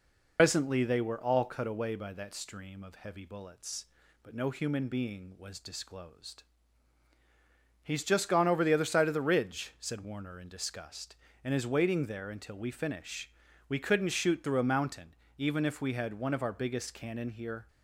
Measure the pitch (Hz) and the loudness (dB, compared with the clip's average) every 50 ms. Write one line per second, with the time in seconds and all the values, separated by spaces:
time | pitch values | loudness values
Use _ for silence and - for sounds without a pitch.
0 | _ _ _ _ _ _ _ - 165 156 - 165 135 135 135 127 123 117 123 123 | _ _ _ _ _ _ _ 8 8 8 8 2 2 2 2 2 4 4 4 2
1 | 117 113 113 113 - 123 127 127 120 - - - 120 113 107 107 117 113 110 101 | 2 0 -4 -4 0 4 4 4 4 2 -2 -4 -4 -4 -2 -2 -2 -2 -2 -4
2 | 104 98 95 95 101 101 - - - - - 98 95 95 95 98 95 95 90 - | -6 -8 -8 -8 -10 -10 -8 -12 -12 -10 -12 -12 -12 -12 -12 -12 -14 -14 -16 -12
3 | - 107 95 98 95 87 101 101 95 90 82 _ - - - - - _ _ _ | -14 -12 -12 -12 -12 -10 -10 -12 -12 -12 -16 _ -12 -10 -10 -10 -10 _ _ _
4 | _ _ _ _ _ - 113 117 127 139 131 - 156 147 143 139 135 123 123 127 | _ _ _ _ _ -12 -4 -2 -2 -2 0 0 0 0 0 0 0 0 0 0
5 | 127 110 104 95 92 92 92 92 92 98 95 - _ 98 90 - - - - 95 | 0 -2 -4 -8 -12 -14 -16 -14 -14 -12 -12 -12 _ -10 -10 -10 -10 -10 -12 -12
6 | 87 82 65 50 - - - - _ _ _ _ _ _ _ _ _ _ _ _ | -12 -14 -18 -18 -16 -16 -16 -18 _ _ _ _ _ _ _ _ _ _ _ _
7 | _ _ _ _ _ _ _ _ _ _ _ _ _ _ _ _ _ - 156 147 | _ _ _ _ _ _ _ _ _ _ _ _ _ _ _ _ _ -4 -4 -2
8 | - - 196 190 196 - 185 170 170 175 175 160 170 156 156 151 156 - - 165 | 2 2 2 2 4 4 4 6 6 6 6 6 6 6 6 4 4 4 4 4
9 | 156 156 151 156 131 147 180 160 113 92 87 - - - - _ - - 117 104 | 4 4 2 0 2 4 4 4 2 0 -6 -10 -10 -12 -12 _ -8 -8 -8 -8
10 | 92 104 104 104 98 92 90 90 90 90 92 92 - - - - 78 76 - - | -8 -8 -8 -8 -10 -10 -12 -12 -14 -14 -10 -8 -8 -6 -6 -10 -14 -12 -14 -14
11 | - - - _ - - - _ - 127 139 139 120 120 131 147 170 185 185 170 | -14 -16 -18 _ -20 -20 -20 _ -2 0 0 0 0 2 4 4 4 4 4 0
12 | 139 107 107 98 95 101 104 101 - - 104 98 110 127 - - 160 156 113 85 | 0 -2 -4 -8 -8 -8 -8 -10 -10 -12 -10 -6 -6 -6 -4 -4 -4 -4 -4 -6
13 | - - - - - - _ _ _ _ - - _ _ 139 135 - - 208 196 | -10 -10 -10 -10 -12 -12 _ _ _ _ -20 -20 _ _ -4 -4 2 2 2 4
14 | 190 175 - - - 180 170 151 - 147 135 127 123 127 131 135 143 135 - - | 4 0 0 2 4 4 2 2 2 2 2 4 4 4 4 4 2 0 -4 -10
15 | 82 82 - _ _ _ _ - 139 151 147 156 151 147 147 - 139 135 120 123 | -14 -18 -20 _ _ _ _ -2 -2 0 2 2 0 0 0 -2 -4 -2 -2 -2
16 | 117 113 107 104 123 135 143 127 131 117 101 - 127 123 127 120 - - - - | -4 -4 -4 -4 -2 -2 0 0 0 -4 -2 -2 -2 -2 -2 -4 -4 -6 -10 -10
17 | - 113 113 120 120 120 110 113 117 113 113 113 113 _ _ _ | -10 -8 -6 -4 -6 -6 -6 -6 -8 -8 -8 -8 -12 _ _ _